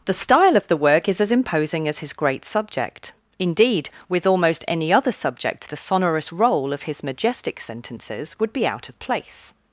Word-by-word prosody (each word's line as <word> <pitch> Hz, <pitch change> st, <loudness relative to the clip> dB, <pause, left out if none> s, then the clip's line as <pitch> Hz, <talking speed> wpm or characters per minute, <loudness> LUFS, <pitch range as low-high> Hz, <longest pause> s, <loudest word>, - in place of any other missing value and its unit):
The 190 Hz, -1 st, +1 dB
style 345 Hz, -, +6 dB
of -, -, +1 dB
the 170 Hz, -, +2 dB
work 150 Hz, +2 st, +4 dB
is 195 Hz, 0 st, +1 dB
as 210 Hz, +2 st, +2 dB
imposing 160 Hz, -10 st, 0 dB
as 150 Hz, 0 st, -3 dB
his 150 Hz, -3 st, -7 dB
great 140 Hz, -4 st, -2 dB
subject. 215 Hz, 0 st, -4 dB, 0.2 s
Indeed, 185 Hz, -, +2 dB, 0.2 s
with 180 Hz, 0 st, -1 dB
almost 175 Hz, -4 st, +3 dB
any 165 Hz, 0 st, -1 dB
other 255 Hz, +5 st, +4 dB
subject 125 Hz, -, -3 dB
the 150 Hz, -, -10 dB
sonorous 165 Hz, -2 st, 0 dB
roll 170 Hz, -, +1 dB
of 145 Hz, 0 st, -5 dB
his 150 Hz, -2 st, -6 dB
majestic 185 Hz, -, -2 dB
sentences 115 Hz, -, -8 dB
would 220 Hz, 0 st, -1 dB
be 275 Hz, -, 0 dB
out -, -, -3 dB
of -, -, -21 dB
place. -, -, -5 dB
165 Hz, 185 wpm, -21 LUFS, 150-210 Hz, 0.2 s, style